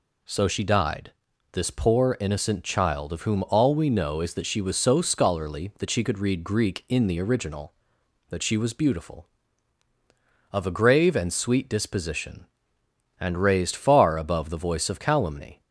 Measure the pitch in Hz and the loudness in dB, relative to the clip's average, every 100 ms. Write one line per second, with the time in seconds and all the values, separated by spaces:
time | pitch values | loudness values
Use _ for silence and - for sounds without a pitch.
0 | _ _ - - 98 - 98 104 76 - | _ _ -10 0 0 0 2 2 2 -4
1 | - _ _ _ _ 92 - - 113 117 | -14 _ _ _ _ -6 -6 0 2 4
2 | 127 120 98 101 - 95 - - 90 73 | 2 0 -2 -2 -2 -4 -4 0 0 -2
3 | 73 85 110 101 95 101 127 151 156 107 | -6 -6 -2 -2 2 4 4 2 0 0
4 | 76 76 85 - 82 107 95 - 131 143 | 0 -2 -4 -4 -4 -4 -2 0 2 2
5 | 180 - 107 85 76 73 92 _ 98 - | 0 0 0 0 -6 -8 -10 _ -4 -2
6 | 113 98 101 92 85 107 107 90 _ 127 | -2 -2 -2 -2 -2 0 0 -2 _ 0
7 | 104 85 98 123 78 73 76 _ _ _ | 2 0 0 -2 -2 -10 -14 _ _ _
8 | _ _ _ 87 - 110 117 - 151 87 | _ _ _ -8 -2 -2 -2 0 0 0
9 | - - - _ _ _ _ _ _ _ | -6 -18 -18 _ _ _ _ _ _ _
10 | _ _ _ _ _ 101 92 87 113 143 | _ _ _ _ _ -4 -2 2 6 6
11 | 175 131 87 - - 127 - 107 - 104 | 4 2 -2 -4 0 0 0 -4 -2 -4
12 | 80 78 - - - _ _ _ _ _ | -4 -8 -10 -16 -20 _ _ _ _ _
13 | _ _ 92 87 98 95 87 - - 143 | _ _ -4 0 2 2 0 -2 4 6
14 | 90 80 78 85 78 82 87 82 - 95 | 6 2 -2 -2 -2 -6 -4 -2 -4 -4
15 | - 151 90 71 - - _ | 0 0 0 -6 -14 -20 _